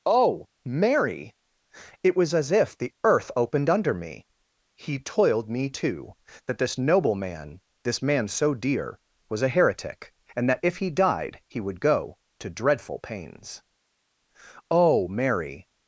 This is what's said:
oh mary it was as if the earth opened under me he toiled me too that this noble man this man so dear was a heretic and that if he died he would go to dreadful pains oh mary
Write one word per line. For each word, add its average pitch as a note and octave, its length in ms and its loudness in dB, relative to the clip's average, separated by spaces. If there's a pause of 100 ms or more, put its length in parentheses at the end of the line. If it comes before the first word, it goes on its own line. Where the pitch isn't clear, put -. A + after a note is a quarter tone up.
oh G3 420 2 (180)
mary C3 680 -2 (680)
it F#3 100 6
was E3+ 180 2
as D3+ 200 0
if G3+ 240 2
the - 160 -6 (100)
earth F3+ 320 4
opened C#3 340 0
under F3 240 2
me E2 340 -8 (480)
he C#3+ 240 -8
toiled A#2 500 2
me B2+ 200 -2
too G2 460 -4 (320)
that A#2+ 120 -4
this B2+ 200 -2
noble C#3 380 2
man D#2+ 440 -10 (220)
this A#2+ 180 -2
man C3 280 0
so D3 260 0
dear G#2 440 -4 (300)
was A2 140 -2
a C3 60 2
heretic B2 640 0 (220)
and B2 140 0
that B2+ 140 0
if F3 140 0
he F#3 140 -4
died C#3 580 0
he A#2+ 120 -8
would F#2+ 200 -6
go A#2+ 360 0 (220)
to G#2+ 100 -10
dreadful A#2 500 -2
pains - 640 -14 (1080)
oh D#3 380 4
mary F#2+ 600 -2 (180)